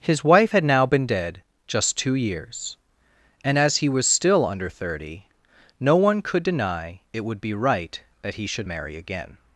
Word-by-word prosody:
His 155 Hz, -4 st, 0 dB
wife 195 Hz, +8 st, +7 dB
had 200 Hz, -4 st, +4 dB
now 135 Hz, -3 st, +4 dB
been 135 Hz, 0 st, +1 dB
dead 95 Hz, -6 st, -4 dB, 0.3 s
just -, -, 0 dB
two 130 Hz, 0 st, 0 dB
years, 120 Hz, -2 st, -6 dB, 0.7 s
and 140 Hz, +1 st, +2 dB
as 145 Hz, 0 st, +4 dB
he 150 Hz, -, +2 dB
was 130 Hz, -2 st, +1 dB
still 190 Hz, +3 st, +4 dB
under 95 Hz, -2 st, -6 dB
thirty, 80 Hz, +2 st, -10 dB, 0.5 s
no 145 Hz, +6 st, +4 dB
one 205 Hz, +2 st, +3 dB
could 180 Hz, -3 st, -2 dB
deny 95 Hz, -, -4 dB
it 110 Hz, -1 st, -7 dB
would 110 Hz, -3 st, -7 dB
be 110 Hz, -1 st, -5 dB
right 105 Hz, -6 st, -2 dB, 0.2 s
that -, -, -8 dB
he 105 Hz, -, -7 dB
should 110 Hz, -2 st, -6 dB
marry 75 Hz, -3 st, -9 dB
again. 80 Hz, -, -11 dB
120 Hz, 180 wpm, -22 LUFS, 95-150 Hz, 0.7 s, wife